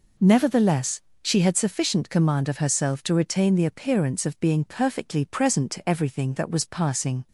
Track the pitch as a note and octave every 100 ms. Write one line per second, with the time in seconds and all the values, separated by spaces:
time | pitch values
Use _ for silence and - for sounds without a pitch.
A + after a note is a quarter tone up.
0 | _ _ F#3+ A#3+ C4 A#3+ G#3 C#3+ C3 -
1 | _ - - G#3 F3+ F3+ G#3 - D#4+ F3
2 | - F3 D#3+ C#3+ C#3 C#3+ C#3+ - C#3+ C3+
3 | - E3+ E3 F#3+ F#3+ F#3 E3 - C4+ A#3+
4 | C#3 D#3 D#3+ - E3 D#3 D3 - C4 -
5 | - D#3 C#3 - C4+ E3 C3 - - E3
6 | D3 - C3 C3 - E3 - - D#3+ C3
7 | C3+ B2+ C3